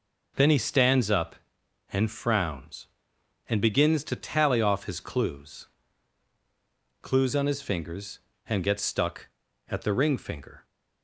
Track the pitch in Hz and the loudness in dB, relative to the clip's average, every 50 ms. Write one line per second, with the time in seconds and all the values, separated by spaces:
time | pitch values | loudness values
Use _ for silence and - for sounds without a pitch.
0 | _ _ _ _ _ _ _ - 139 151 156 135 - - - 135 127 127 135 131 | _ _ _ _ _ _ _ 2 4 4 4 2 0 0 2 4 4 6 4 2
1 | 113 101 104 87 82 - - - _ _ _ _ _ _ _ _ _ _ - 98 | 4 4 2 2 0 -2 -8 -20 _ _ _ _ _ _ _ _ _ _ 0 0
2 | 107 107 - - - 123 113 101 90 80 71 67 64 - - - - _ _ _ | 0 0 -2 -4 -2 0 2 2 0 -2 -4 -8 -12 -16 -18 -18 -20 _ _ _
3 | _ _ _ _ _ _ _ _ _ - 120 104 107 113 101 135 147 156 160 147 | _ _ _ _ _ _ _ _ _ -2 0 2 2 2 4 4 4 4 2 0
4 | 147 - 127 - - - - 156 156 143 131 117 110 104 101 95 - - 87 - | -2 -6 -8 -8 -8 -4 0 0 2 2 2 2 2 2 0 0 -4 -8 -10 -10
5 | - - - 127 117 87 71 69 71 - - - - _ _ _ _ _ _ _ | -10 -4 -2 -2 -2 -2 -4 -8 -16 -18 -20 -20 -20 _ _ _ _ _ _ _
6 | _ _ _ _ _ _ _ _ _ _ _ _ _ _ _ _ _ _ _ _ | _ _ _ _ _ _ _ _ _ _ _ _ _ _ _ _ _ _ _ _
7 | - - 131 131 135 127 117 143 139 143 139 139 - - 101 87 80 82 82 98 | -6 0 2 2 2 2 0 0 0 0 -2 -4 -4 -4 -4 -4 -2 -6 -8 -8
8 | 104 - - - _ _ _ _ _ - 110 98 87 98 104 - - - - - | -10 -12 -16 -18 _ _ _ _ _ -2 -2 0 2 0 0 0 -4 -4 -2 0
9 | 90 87 - - - _ _ _ _ _ _ _ _ - 107 95 - 107 101 110 | -2 -2 -4 -10 -20 _ _ _ _ _ _ _ _ -8 -8 -4 -2 -2 0 2
10 | 143 156 143 - - - 85 73 69 - - - _ _ _ _ _ _ _ _ | 2 0 0 -2 -4 -8 -10 -10 -10 -16 -20 -20 _ _ _ _ _ _ _ _